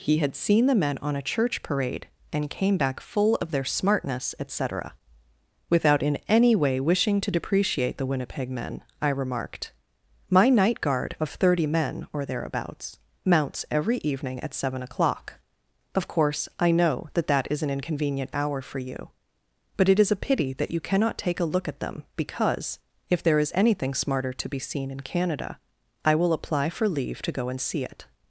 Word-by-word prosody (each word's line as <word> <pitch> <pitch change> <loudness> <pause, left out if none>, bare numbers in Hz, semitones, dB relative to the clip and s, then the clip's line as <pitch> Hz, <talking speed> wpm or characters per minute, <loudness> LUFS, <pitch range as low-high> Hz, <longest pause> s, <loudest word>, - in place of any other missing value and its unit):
He 155 +1 +3
had 145 -3 0
seen 215 +4 +4
the 275 - +5
men 145 - +2
on 145 0 -2
a 140 - -3
church 225 - 0
parade, 135 -4 -3 0.3
and 150 -1 -1
came 195 +5 +1
back 135 -6 0
full 215 +2 +2
of 165 - -4
their 135 -3 0
smartness, 135 -5 0
et - - -6
cetera. - - -4 0.7
Without 155 -4 +5
in 145 0 +1
any 230 +2 +6
way 140 -8 +2
wishing 185 +8 +3
to 200 - -1
depreciate 175 -8 0
the 135 - -1
Winnipeg 130 0 -4
men, 125 -2 -6 0.2
I 150 - +2
remarked, 130 -3 -4 0.5
"My 185 +7 +7
night 230 -2 +4
guard 135 -4 -1
of 155 -1 -1
thirty 180 -4 +3
men, 155 -2 -1
or 145 -2 -3
thereabouts, - - -6 0.3
mounts 160 -6 +3
every 220 +12 +1
evening 135 -3 -3
at 150 -1 -7
seven 130 -1 -2
o'clock. 125 +1 -2 0.6
Of 190 -2 0
course, 150 -3 0
I 175 -1 +4
know 165 -3 +2
that 170 -3 0
that 140 -3 +2
is 150 +1 -1
an 150 - -1
inconvenient 140 -1 -3
hour 145 -2 -2
for 135 - -7
you, 130 0 -9 0.7
but 190 - +4
it 195 +1 +6
is 210 -1 +6
a 205 - 0
pity 265 - +1
that 130 - -3
you 165 - -1
cannot 200 +7 0
take 175 -3 -2
a 170 -3 0
look 185 +1 -1
at - - -6
them, - - -7
because, - - -2 0.3
if 180 - +3
there 160 -3 +4
is 150 -1 +2
anything 190 - +2
smarter 130 -1 -1
to - - -5
be 140 - -4
seen 135 +1 -4
in 135 0 -8
Canada 170 +3 -3 0.4
I 155 0 +5
will 170 +1 +3
apply 150 -1 -1
for 215 +4 0
leave 145 -8 -4
to - - -2
go 125 -2 -4
and 130 0 -5
see - - -1
it." - - -11
150 Hz, 190 wpm, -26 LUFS, 135-185 Hz, 0.7 s, My